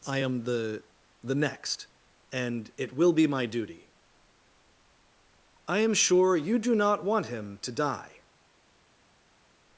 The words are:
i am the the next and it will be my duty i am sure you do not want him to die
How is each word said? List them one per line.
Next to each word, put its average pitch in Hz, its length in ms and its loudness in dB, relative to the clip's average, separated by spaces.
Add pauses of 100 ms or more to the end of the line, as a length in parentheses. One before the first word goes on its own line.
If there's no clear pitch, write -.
i 135 120 -2
am 127 260 -2
the 113 400 -4 (380)
the 123 140 -4
next - 520 -4 (440)
and 120 460 -6
it 127 180 -6
will 170 160 4
be 156 160 4
my 131 180 0
duty 107 440 -8 (1800)
i 185 120 0
am 220 140 2
sure 185 440 4
you 185 200 0
do 226 160 2
not 208 300 2
want 202 220 0
him 104 340 -8
to 127 120 -8
die 139 500 -4 (1600)